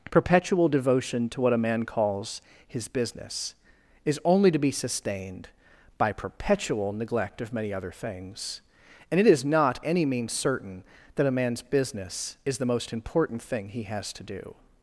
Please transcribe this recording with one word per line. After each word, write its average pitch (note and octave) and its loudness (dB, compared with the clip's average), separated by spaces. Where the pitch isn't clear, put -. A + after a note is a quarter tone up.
Perpetual F3 4
devotion B2+ 2
to C3 -6
what B2 4
a A#2 2
man A2+ 0
calls G#2 -2
his A#2+ -8
business, - -6
is D3 0
only F#3+ 6
to D#3+ 0
be C#3 2
sustained G2 -6
by G#2+ 2
perpetual G#2 -2
neglect A2 -4
of A2 -8
many A2 -4
other F#2 -6
things. F#2+ -12
And E3 4
it G#3+ 6
is D#3 8
not C#3+ 4
any E3 0
means B2 -2
certain G2 -4
that C#3+ 2
a C3 2
man's B2 0
business A2 -4
is C3+ -2
the B2+ -2
most A#2+ -2
important A#2 -2
thing G2+ -6
he A2+ -8
has G2 -6
to G2 -16
do. G2 -12